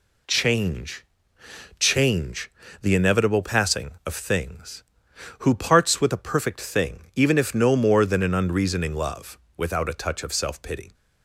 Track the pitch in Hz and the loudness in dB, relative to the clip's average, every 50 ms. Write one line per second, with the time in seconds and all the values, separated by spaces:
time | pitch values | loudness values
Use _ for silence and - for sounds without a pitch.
0 | _ _ _ _ _ - - - - 120 117 113 104 90 73 62 64 - - - | _ _ _ _ _ -2 -2 0 2 2 2 2 0 -2 -4 -4 -8 -12 -14 -16
1 | _ _ _ _ _ _ _ _ - - - - - - - _ - - - 135 | _ _ _ _ _ _ _ _ -20 -20 -20 -20 -20 -20 -6 _ 0 0 2 4
2 | 139 139 107 85 73 62 60 - - - _ _ - - - - - 101 95 92 | 2 2 2 0 -2 -4 -8 -10 -12 -14 _ _ -20 -20 -20 -4 0 2 2 4
3 | 92 95 101 113 107 104 104 104 98 - 117 113 104 - - - 60 69 - - | 4 4 4 4 4 4 2 0 0 0 0 0 2 2 -2 -4 -6 -10 -14 -12
4 | _ - 82 - - - 104 87 64 - - - - - - - _ _ _ _ | _ -10 -10 -10 -4 -2 -2 -2 -2 -6 -14 -16 -16 -18 -18 -18 _ _ _ _
5 | _ _ _ - - - - _ - 139 123 - - - 160 170 170 - - - | _ _ _ -20 -20 -20 -16 _ 0 0 2 2 2 4 4 4 4 4 0 0
6 | 143 131 - - - - - 151 - 131 - - - - - 107 85 - - - | 0 -2 -2 -4 -6 -4 -4 -2 -2 -4 -8 -8 -14 -4 -2 -2 -2 -2 -6 -16
7 | - - _ 131 135 143 156 151 131 - - 113 113 123 135 131 117 107 107 107 | -20 -8 _ 2 2 4 4 2 2 0 0 2 4 4 4 4 4 4 4 4
8 | 107 98 98 92 95 90 90 95 95 87 87 98 98 92 92 90 82 78 78 78 | 4 2 2 0 0 0 0 0 0 0 0 0 0 0 0 -2 -4 -4 -4 -4
9 | 78 73 - - - - - _ _ _ _ - 82 82 90 80 80 80 80 - | -4 -4 -6 -10 -16 -20 -20 _ _ _ _ -6 -4 -4 -2 -4 -4 -4 -6 -6
10 | - - 80 - - 76 - - 80 71 69 - - - 78 - 50 50 - _ | -6 -6 -6 -6 -8 -6 -6 -4 -4 -4 -6 -10 -10 -10 -10 -10 -10 -18 -20 _
11 | _ _ _ _ | _ _ _ _